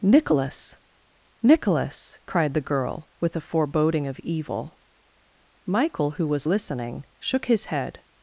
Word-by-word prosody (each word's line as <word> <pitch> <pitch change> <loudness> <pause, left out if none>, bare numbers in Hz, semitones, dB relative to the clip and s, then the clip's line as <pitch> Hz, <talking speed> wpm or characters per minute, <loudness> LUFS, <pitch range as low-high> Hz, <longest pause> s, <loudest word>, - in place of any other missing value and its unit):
"Nicholas! 165 - +4 0.7
Nicholas!" 300 +7 +4
cried 160 -6 +1
the 155 - +2
girl, 140 +3 -3
with 170 0 -1
a 165 - -2
foreboding 155 -1 +1
of 135 - -7
evil. 160 -2 -5 0.9
Michael, 200 - +1
who 155 +2 -2
was 150 -1 0
listening, 145 - -2
shook 260 0 -1
his 230 -4 +3
head. - - -4
155 Hz, 125 wpm, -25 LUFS, 145-195 Hz, 0.9 s, Nicholas